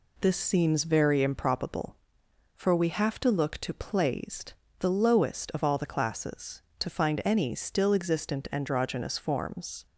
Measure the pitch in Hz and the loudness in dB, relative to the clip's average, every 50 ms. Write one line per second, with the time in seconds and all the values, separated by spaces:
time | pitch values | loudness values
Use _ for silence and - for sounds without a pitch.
0 | _ _ _ - - 190 185 - - - - 175 170 160 156 151 156 165 160 156 | _ _ _ 0 0 0 0 0 -2 0 2 2 4 4 2 2 2 2 4 4
1 | 151 147 147 139 135 135 139 - - 139 131 - - - - - - - - _ | 6 6 4 4 2 0 0 0 0 0 0 0 -4 -6 -4 -6 -6 -6 -12 _
2 | _ _ _ _ _ _ _ _ _ _ _ _ - 190 175 165 170 170 - - | _ _ _ _ _ _ _ _ _ _ _ _ 0 2 2 4 2 0 0 0
3 | 208 220 - - - 254 214 175 151 151 - - - - 160 _ - - - 196 | 0 0 -2 2 2 2 4 4 0 0 -2 -8 -8 -8 -8 _ -8 -2 0 2
4 | 165 135 117 - - - - - - - - _ _ _ _ _ - 185 185 196 | 2 2 0 -2 -8 -10 -12 -14 -14 -16 -18 _ _ _ _ _ 0 0 2 4
5 | 220 233 240 220 151 - - - - - - 147 - 147 143 143 147 - - - | 4 6 6 6 4 2 0 -8 -10 -8 -4 0 0 0 0 0 -2 -4 -2 -2
6 | 123 113 - - - - - - - - - - _ _ _ _ - 180 - - | -2 -2 -2 -6 -10 -10 -10 -10 -14 -16 -16 -16 _ _ _ _ -8 -6 -2 0
7 | 160 151 151 - - 196 220 220 156 120 127 - - - _ 196 196 202 202 196 | 0 2 0 0 0 2 2 2 2 0 -4 -6 -8 -4 _ 2 2 4 2 2
8 | 180 175 160 156 - - 143 135 - - - 143 143 - 139 127 127 - - 123 | 2 0 0 0 0 -4 -6 -6 -4 -4 -4 -4 -2 0 0 0 0 0 -2 -4
9 | 120 - - - - - 147 - - - - - - - - - - _ _ | -4 -4 -6 -6 -4 -2 -2 -2 -2 -6 -8 -10 -10 -12 -14 -14 -16 _ _